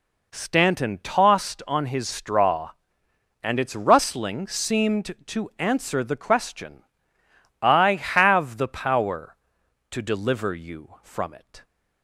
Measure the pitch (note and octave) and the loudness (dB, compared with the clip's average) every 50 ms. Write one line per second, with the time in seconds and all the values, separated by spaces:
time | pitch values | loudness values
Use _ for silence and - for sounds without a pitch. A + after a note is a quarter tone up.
0 | _ _ _ _ _ _ - - - - - E3 F3 F#3+ F3+ - C#3 A2 G2+ F#2 | _ _ _ _ _ _ -14 -14 -12 0 2 4 4 4 2 0 -2 -4 -4 -6
1 | - - - F#3 F#3+ G#3 G3+ F#3+ - - - - - - C#3 D3+ D3 B2+ C3+ C3+ | -10 -4 2 4 4 4 4 2 0 -8 -12 -12 -8 -4 -4 -4 -2 -2 -4 -6
2 | A#2 - - - - - G#2 G#2+ G2+ F#2+ E2+ D#2+ D#2+ E2 _ _ _ _ _ _ | -6 -6 -10 -10 -8 0 2 4 4 4 2 -2 -6 -12 _ _ _ _ _ _
3 | _ _ _ _ _ _ _ _ - A2 A#2+ B2 C3 - - A2 G#2 C#3 A3 C#4 | _ _ _ _ _ _ _ _ -6 -4 -2 -2 -4 -4 -6 -4 4 6 6 6
4 | - - - C3+ A2 G2 G2 C3+ F#3+ - - - - - A3 G#3+ G#3+ G#3+ G#3+ G#3 | 6 0 -6 -6 -6 -6 -6 -8 -10 -8 -8 -8 -4 -2 0 0 2 0 0 -2
5 | G3 - F3 _ _ - - A3 G3+ - _ - D#3 G3+ C4 C4 - - - C3+ | -4 -8 -14 _ _ -8 -8 -6 -8 -8 _ -4 -2 -2 -2 -2 -4 -4 -4 -4
6 | B2 A2+ D3 - - - A3 B3 - - - - - D2+ D2 C2+ _ _ _ _ | -2 -4 -6 -8 2 2 2 2 2 -8 -12 -14 -14 -14 -16 -20 _ _ _ _
7 | _ _ _ _ _ _ _ _ _ _ _ _ - A#2+ C#3 E3 F#3 G3+ G3+ E3 | _ _ _ _ _ _ _ _ _ _ _ _ 4 6 6 6 6 4 2 0
8 | C3 - - F3+ F#3 G3 G3+ F#3 D#3 B2+ A#2 A2 C3+ B2+ - - - C3+ C3 B2 | -6 0 2 4 6 6 6 4 0 -2 -4 -4 -4 -4 -4 -6 -2 0 2 2
9 | A2 G2+ F2+ D#2+ - - _ _ _ _ _ _ _ _ _ _ _ _ - B2+ | 2 0 -4 -6 -10 -16 _ _ _ _ _ _ _ _ _ _ _ _ -10 -8
10 | A2 A2+ A2 G2 G2+ A#2+ C3 A2 A2 G2+ F2+ E2+ E2 E2 E2+ D#2 D2+ - - _ | -4 -4 -4 -2 0 -2 -2 -2 -4 -6 -6 -6 -10 -12 -14 -14 -16 -20 -20 _
11 | _ - - - F#2 E2 D2+ C#2 _ _ - - _ _ _ _ _ _ _ _ | _ -12 -6 -6 -6 -6 -8 -18 _ _ -20 -20 _ _ _ _ _ _ _ _